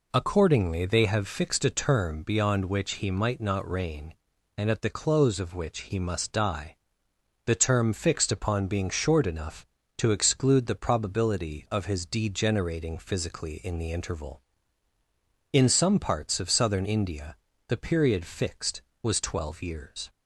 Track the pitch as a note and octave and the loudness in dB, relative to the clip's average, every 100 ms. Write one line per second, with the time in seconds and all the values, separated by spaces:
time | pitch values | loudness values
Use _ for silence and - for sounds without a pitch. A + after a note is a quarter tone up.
0 | _ B2 - G3+ G3 C3+ F2+ E2 F#2 A2+ | _ -2 2 4 6 6 4 0 2 4
1 | G#2+ G#2+ G2+ - F3+ - C3+ - - C3 | 4 2 -2 -4 -4 0 0 0 2 2
2 | E2+ D#2 F2 G#2+ G#2 G2+ F#2 G2 F#2+ - | 2 -4 -2 2 2 2 0 -2 -2 -4
3 | G2+ F#2 A2+ B2 G#2 G2 - F#2 F2+ D2 | -2 0 0 -2 -2 -2 -2 -4 -4 -6
4 | D#2 - _ _ _ - G#2 A2 A2+ - | -12 -16 _ _ _ -4 -2 0 -2 -2
5 | D#3 D#3 C3+ F#2 F2 F2+ D#2+ - - G2 | 0 4 4 2 -6 -6 -8 -8 -6 -4
6 | F2+ E2 - A2 G#2 D#2+ D2+ _ _ _ | -2 -4 -4 -2 -2 -4 -10 _ _ _
7 | _ _ _ _ - A#2 - B2+ A2+ G#2 | _ _ _ _ -2 2 4 4 2 2
8 | E3+ D3+ - G2+ - G2+ F#2+ G2+ F#2 - | 0 0 0 0 0 0 0 -2 -2 -2
9 | - D#3+ G#2+ D#2+ D#2 - - _ _ - | 2 2 2 -4 -10 -12 -20 _ _ -2
10 | A#2 G2+ - - C3 C3+ A#2 G2 - A#2+ | 0 2 2 2 4 4 2 -4 0 0
11 | G2+ A2 A2+ G2 E2 D2+ - G#2+ F#2+ F#2+ | 0 0 0 0 -4 -8 -6 -6 -2 -4
12 | F2 A2+ A2 F#2+ A2 G#2+ F2 E2 D#2+ D#2+ | -2 -2 -2 0 0 2 0 -4 -6 -8
13 | - F#2+ E2+ - E2 D#2 F#2 E2+ E2 E2+ | -4 -4 -4 -8 -10 -8 -6 -6 -4 -4
14 | - E2 D2 - _ _ _ _ _ _ | -6 -8 -8 -14 _ _ _ _ _ _
15 | _ _ _ _ _ C#3 B2+ - F3+ G3+ | _ _ _ _ _ 4 6 4 4 2
16 | - D#2+ - - F#2+ - A#2 G2 F#2+ G#2+ | 2 -2 -2 -6 -2 0 2 2 0 0
17 | F#2+ D2 D2+ - _ _ - A#2+ - E3 | 0 -4 -12 -16 _ _ -6 -6 0 2
18 | C#3+ F#2+ F2 - - - - - _ _ | 4 2 -4 -6 -6 -4 -8 -8 _ _
19 | A2+ G2+ - F2 D#2+ - F2+ D#2 - - | -2 -2 -2 -4 -4 -6 -8 -8 -10 -14
20 | - _ | -14 _